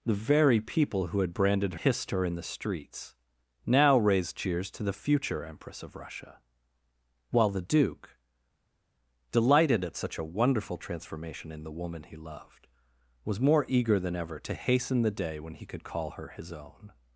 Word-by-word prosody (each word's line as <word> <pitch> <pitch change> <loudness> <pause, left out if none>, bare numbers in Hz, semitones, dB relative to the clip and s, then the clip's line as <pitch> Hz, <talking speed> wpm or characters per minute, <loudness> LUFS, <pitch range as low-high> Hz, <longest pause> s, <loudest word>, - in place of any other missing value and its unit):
The 115 - +1
very 135 +3 +4
people 110 - -1
who 95 +4 -2
had 95 -3 0
branded 100 0 +1
hissed 80 - 0
her 95 -1 0
in 85 - -3
the 85 - -7
streets, 60 -5 -7 0.5
now 140 +2 +6
raised 100 -6 +2
cheers 90 0 -3
to - - -7
the 100 - 0
future 140 -2 -1
Empress 80 -1 -13
of - - -14
Russia; - - -13 0.9
while 115 -3 +4
the 95 -2 -4
Duke, 145 - 0 1.1
delighted 130 - +5
at 85 - -8
such - - -6
a 80 - -3
wonderful 105 +2 0
transformation 80 -1 -9
in 75 0 -11
the 80 +1 -10
woman 85 -2 -7
he 80 0 -16
loved, 80 -1 -15 0.6
was 105 -1 -3
more 145 +2 +4
eager 115 -6 +3
than 90 -1 -4
ever 80 -3 -7
to - - -6
hasten 125 -1 +1
the 110 -2 +1
day 80 -5 -5
when 80 +1 -11
he - - -14
could - - -11
call - - -5
her - - -10
his 80 +1 -12
own. 75 -3 -15
95 Hz, 175 wpm, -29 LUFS, 85-120 Hz, 1.1 s, now